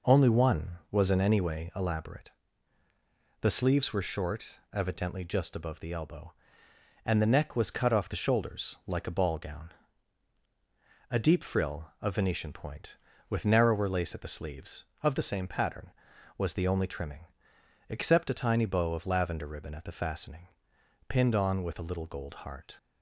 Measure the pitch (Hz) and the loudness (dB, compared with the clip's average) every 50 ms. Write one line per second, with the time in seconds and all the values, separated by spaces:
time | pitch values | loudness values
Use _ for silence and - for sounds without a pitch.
0 | _ 123 131 143 139 123 110 117 127 131 101 78 80 85 87 - - _ - 104 | _ 6 6 8 8 6 6 6 4 4 2 0 -2 -6 -8 -12 -12 _ 2 4
1 | 98 92 95 92 95 101 110 104 90 85 78 78 82 85 _ 98 95 90 82 80 | 4 6 4 4 4 4 4 2 2 0 -2 -4 -6 -8 _ -4 -2 -2 -2 -4
2 | 78 82 82 - - - _ _ _ _ _ _ _ _ _ _ _ _ _ _ | -6 -10 -14 -14 -16 -20 _ _ _ _ _ _ _ _ _ _ _ _ _ _
3 | _ _ _ _ _ _ _ _ - 107 - - 123 131 139 143 131 - - 104 | _ _ _ _ _ _ _ _ 0 2 2 4 4 4 2 2 0 0 -2 -4
4 | 95 - - 104 92 87 101 110 - - - - _ _ - 104 92 90 90 - | -4 -4 -4 -4 -4 -4 -4 -6 -10 -18 -20 -20 _ _ -4 -4 -2 -2 -2 -4
5 | 92 90 - 95 90 85 - 95 87 - - 82 78 80 80 - - 82 85 82 | -4 -4 -4 -6 -8 -4 -4 -2 -4 -4 -8 -6 -8 -8 -8 -8 -8 -8 -6 -6
6 | 80 - 82 76 - 85 _ _ _ _ _ _ - _ _ _ _ _ _ _ | -6 -8 -12 -14 -14 -16 _ _ _ _ _ _ -20 _ _ _ _ _ _ _
7 | _ 113 110 107 107 107 123 143 156 - - 120 110 - - - 123 120 113 104 | _ 2 4 4 6 6 4 4 2 0 0 -2 -2 0 -2 0 0 2 2 2
8 | 92 - - - - - 131 110 87 80 80 82 - - - - _ - 90 85 | 0 0 -6 -4 0 0 0 0 0 -4 -8 -8 -8 -8 -10 -10 _ -4 -4 -4
9 | - 92 85 95 92 87 82 78 - 76 73 73 80 82 - _ _ _ _ _ | -4 -2 0 0 2 2 0 -2 -6 -10 -10 -12 -12 -16 -18 _ _ _ _ _
10 | _ _ _ _ _ _ _ _ _ _ _ _ _ _ _ _ _ _ _ _ | _ _ _ _ _ _ _ _ _ _ _ _ _ _ _ _ _ _ _ _
11 | _ _ 127 117 107 151 175 - - - - 110 80 73 73 76 78 - _ _ | _ _ -2 2 4 4 4 4 2 -2 0 0 0 0 -2 -8 -10 -14 _ _
12 | - 107 90 110 98 95 87 - - 76 71 - - 76 71 71 - - - _ | -4 -2 0 2 2 2 0 -2 -6 -8 -10 -10 -10 -10 -10 -10 -14 -18 -20 _
13 | _ _ _ _ _ _ 104 87 - 104 107 113 120 117 110 101 104 95 92 92 | _ _ _ _ _ _ -4 0 2 4 6 6 6 6 4 2 0 0 0 0
14 | 87 - - - - - - - 87 76 69 69 - - - - - _ _ _ | 0 -2 -4 -6 -4 -4 -4 -4 -4 -8 -8 -10 -12 -12 -12 -12 -14 _ _ _
15 | - 151 135 - - - - 95 92 90 - - 113 85 - - - - _ _ | -2 -2 0 2 0 0 0 0 -4 -4 -2 -2 -2 -2 -2 -8 -16 -16 _ _
16 | _ _ - - - - _ - - 90 - - 90 92 95 95 95 92 - - | _ _ -20 -20 -20 -20 _ -2 -2 0 0 0 2 2 2 2 0 -2 -4 -8
17 | 85 73 71 73 82 - _ _ _ _ _ _ _ _ _ _ _ _ 110 - | -8 -8 -8 -14 -16 -20 _ _ _ _ _ _ _ _ _ _ _ _ -6 -2
18 | - - 165 165 - - 127 - - 117 113 117 113 98 92 90 85 82 82 80 | 4 4 4 4 4 0 -4 -2 0 2 2 2 2 2 2 0 0 0 -2 -4
19 | - 95 92 92 90 85 85 78 78 73 76 76 71 - 76 76 - 87 - - | -2 0 0 0 2 0 -2 -6 -6 -8 -8 -10 -8 -10 -10 -10 -10 -12 -8 -6
20 | 85 80 78 - - - 80 80 87 - _ _ _ _ _ _ _ _ _ _ | -4 -4 -4 -6 -8 -8 -10 -16 -18 -20 _ _ _ _ _ _ _ _ _ _
21 | _ _ - 127 127 123 110 104 95 95 95 95 90 85 80 - 82 82 90 85 | _ _ 0 2 2 4 2 2 2 2 0 0 -2 -4 -6 -6 -6 -6 -6 -6
22 | 80 80 - 71 69 69 - - - 71 69 67 - - - - _ _ _ _ | -6 -8 -8 -10 -10 -10 -14 -12 -12 -12 -12 -12 -14 -18 -20 -20 _ _ _ _